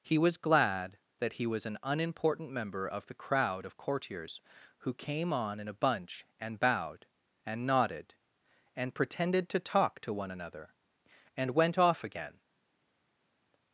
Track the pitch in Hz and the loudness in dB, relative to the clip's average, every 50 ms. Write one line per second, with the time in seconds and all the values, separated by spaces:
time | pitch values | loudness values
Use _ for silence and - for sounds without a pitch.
0 | _ - 165 151 160 175 170 - - 156 160 147 123 104 95 92 92 95 98 _ | _ 2 4 6 6 4 2 2 4 6 6 6 6 4 2 -2 -4 -6 -10 _
1 | _ _ _ _ 120 113 - - 123 117 113 110 - 113 107 - - 135 143 156 | _ _ _ _ -4 -4 -2 -2 -2 -2 -2 -2 -4 -4 -6 -6 -2 -2 0 0
2 | 165 170 165 - - 160 - 156 160 123 135 123 110 101 92 95 95 90 - 104 | 0 -2 -4 0 0 0 0 0 -6 -6 -6 -6 -6 -4 -4 -4 -4 -4 -4 -8
3 | - - 101 - - - 139 135 127 101 92 95 92 92 - - - - 139 135 | -8 -10 -16 -16 -4 0 2 2 2 0 -2 -6 -8 -12 -14 -8 -6 -4 -4 -4
4 | - - 101 87 80 78 - - _ _ - - - - _ _ - 135 127 - | -6 -8 -10 -10 -10 -10 -14 -16 _ _ -20 -20 -20 -20 _ _ -6 -6 -6 -4
5 | - - 147 156 170 180 156 127 113 104 104 107 104 107 104 _ - 135 120 98 | -6 -6 -4 -2 -2 0 0 -2 -2 -4 -6 -6 -8 -10 -2 _ 2 2 2 2
6 | 87 - - - - _ _ _ 110 113 113 104 123 127 120 98 85 76 78 - | -4 -10 -14 -14 -16 _ _ _ -8 -8 -2 2 2 2 4 2 -2 -6 -10 -14
7 | - _ _ _ _ _ _ _ _ 107 110 117 123 135 135 131 117 104 82 76 | -20 _ _ _ _ _ _ _ _ -6 -6 -4 0 2 4 4 4 2 0 -8
8 | - _ - _ _ _ _ _ _ _ _ _ _ _ _ 127 127 131 - - | -12 _ -20 _ _ _ _ _ _ _ _ _ _ _ _ -6 -6 -4 0 0
9 | 139 - - - 175 180 180 185 180 _ - 180 - - - 196 180 - _ - | 0 0 0 -2 0 2 2 0 0 _ -4 -4 -4 2 2 2 2 2 _ -6
10 | - - 104 101 98 95 92 92 87 82 - 78 78 - _ _ _ _ _ _ | -8 -6 -4 -4 -4 -6 -8 -10 -10 -10 -10 -14 -16 -16 _ _ _ _ _ _
11 | _ _ - - _ _ _ - 131 127 123 156 160 170 170 185 180 175 165 - | _ _ -20 -20 _ _ _ -4 -4 0 4 4 2 4 4 6 6 6 4 2
12 | - 101 - 87 78 71 - _ _ _ _ _ _ _ _ _ _ _ _ _ | -6 -10 -8 -10 -10 -10 -14 _ _ _ _ _ _ _ _ _ _ _ _ _
13 | _ _ _ _ _ _ _ _ _ _ _ _ _ _ | _ _ _ _ _ _ _ _ _ _ _ _ _ _